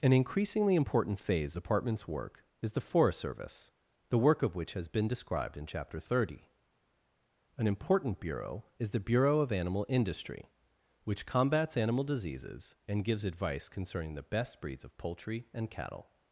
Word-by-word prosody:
An 130 -1 +8
increasingly 200 +10 +4
important 115 - +3
phase 80 -7 0
Department's 105 +5 0
work - - -7 0.2
is - - -1
the - - -1
Forest - - +4
Service, - - -6 0.4
the 120 - +4
work 145 +6 +6
of - - +1
which 85 -2 -5
has 90 -4 -5
been 110 +5 +1
described 125 +1 -2
in 75 +1 -9
Chapter - - -7
thirty. - - -1 1.1
An 110 - +3
important 105 - +2
bureau 110 - -6
is 115 -3 -1
the 120 - 0
bureau 130 +8 +5
of 145 -5 +2
animal 95 +1 0
industry, 120 - -1 0.6
which 105 -2 -4
combats 155 +5 +3
animal 115 +4 +3
diseases 90 - -5
and 100 -1 -1
gives 110 -2 +1
advice 90 -4 -3
concerning 90 -5 -5
the 70 0 -11
best 115 +5 -2
breeds 70 -6 -8
of - - -18
poultry 100 +8 -6
and 110 -1 -4
cattle. - - -9
110 Hz, 160 wpm, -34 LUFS, 90-130 Hz, 1.1 s, An